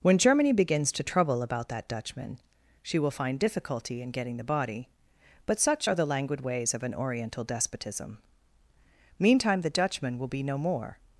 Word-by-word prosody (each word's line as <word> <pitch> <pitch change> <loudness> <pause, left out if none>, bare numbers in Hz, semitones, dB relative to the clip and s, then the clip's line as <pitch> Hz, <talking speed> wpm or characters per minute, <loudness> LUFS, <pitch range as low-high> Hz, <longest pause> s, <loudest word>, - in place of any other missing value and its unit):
When 185 +2 +7
Germany 275 +8 +7
begins 160 - +3
to - - -3
trouble 140 -10 +2
about 120 -1 -5
that 115 -3 -8
Dutchman 115 -3 -8 0.4
she 170 - -1
will 145 -2 +1
find 135 -1 -3
difficulty 135 - -3
in 125 0 -9
getting 125 -1 -5
the 120 - -9
body; 125 -4 -3 0.6
but - - 0
such 300 0 +4
are - - +2
the 165 -3 +2
languid 140 0 -2
ways 125 -2 0
of 120 - -7
an 125 - -4
Oriental 120 -2 -5
despotism. 110 -2 -4 1.0
Meantime 210 -2 +5
the 160 - -1
Dutchman 150 -8 -1
will 135 +1 -5
be 135 +2 -5
no 140 0 -3
more. 175 +4 -3
135 Hz, 175 wpm, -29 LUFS, 120-180 Hz, 1.0 s, When